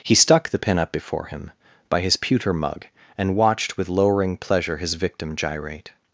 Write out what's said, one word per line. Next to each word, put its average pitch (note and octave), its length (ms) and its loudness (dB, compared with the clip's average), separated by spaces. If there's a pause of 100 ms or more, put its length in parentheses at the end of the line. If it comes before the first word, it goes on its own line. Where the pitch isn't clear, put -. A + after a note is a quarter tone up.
He - 120 4
stuck - 340 4
the - 100 -2
pin F#2+ 200 0
up E2 140 0
before D#2 340 -6
him, D#2+ 260 -12 (380)
by F2 100 2
his F2+ 160 0
pewter A2 380 0
mug, D2+ 320 -4 (320)
and F#2+ 180 0
watched A2 420 2
with F2+ 120 -4
lowering F#2+ 480 2
pleasure F2 400 0
his E2 160 -4
victim D#2+ 420 -4
gyrate. D2+ 560 -8 (220)